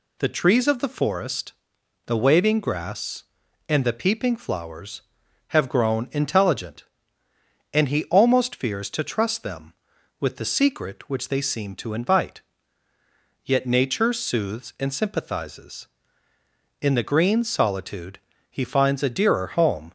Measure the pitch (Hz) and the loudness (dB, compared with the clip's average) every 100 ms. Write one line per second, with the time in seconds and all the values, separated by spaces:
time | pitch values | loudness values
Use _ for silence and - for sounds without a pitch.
0 | _ _ - - 180 233 247 262 - - | _ _ -4 2 4 4 2 0 -4 -2
1 | 120 90 85 - - _ _ _ _ _ | -2 -2 -4 -8 -8 _ _ _ _ _
2 | - 117 127 165 208 220 - 90 87 107 | -4 2 4 4 4 0 -2 -4 -6 -8
3 | - - _ _ _ _ - 147 120 - | -8 -10 _ _ _ _ -2 0 0 0
4 | 185 226 247 233 - 92 82 80 101 - | -2 0 -2 -2 -4 -6 -6 -12 -12 -16
5 | _ _ _ _ _ 156 135 127 113 113 | _ _ _ _ _ 0 2 2 2 0
6 | 123 147 147 185 196 127 87 - _ _ | -2 -2 2 4 4 0 -6 -14 _ _
7 | _ _ _ _ _ _ _ 151 139 147 | _ _ _ _ _ _ _ 0 0 -2
8 | - 185 240 254 247 - 117 101 101 - | 4 4 6 4 2 -4 -4 -4 -6 -6
9 | 143 - 220 - 104 82 87 _ _ _ | -4 -2 -2 -2 -6 -10 -14 _ _ _
10 | _ _ 135 - 113 - 277 269 95 98 | _ _ -4 -2 -4 0 0 0 -10 -10
11 | - 135 - 139 135 117 101 95 117 110 | -6 -6 -2 -2 -2 -4 -6 -8 -6 -4
12 | 123 190 101 - _ _ _ _ _ _ | 2 2 0 -12 _ _ _ _ _ _
13 | _ _ _ _ - 131 123 123 135 - | _ _ _ _ 0 0 4 2 2 0
14 | 226 233 - 117 98 113 - - 139 - | 0 0 -2 -2 -2 -6 -10 -6 -6 -2
15 | 214 - - 90 80 - 80 - - _ | -2 -4 -4 -6 -6 -14 -16 -16 -18 _
16 | _ _ _ _ _ _ _ _ 143 127 | _ _ _ _ _ _ _ _ 0 0
17 | 120 147 180 226 226 - 110 95 - 95 | 2 2 4 2 0 0 0 0 -6 -8
18 | 87 95 _ _ _ - 123 139 139 139 | -10 -14 _ _ _ -6 0 2 2 2
19 | 135 117 208 110 92 - 160 80 80 | -2 0 2 2 0 2 2 2 -6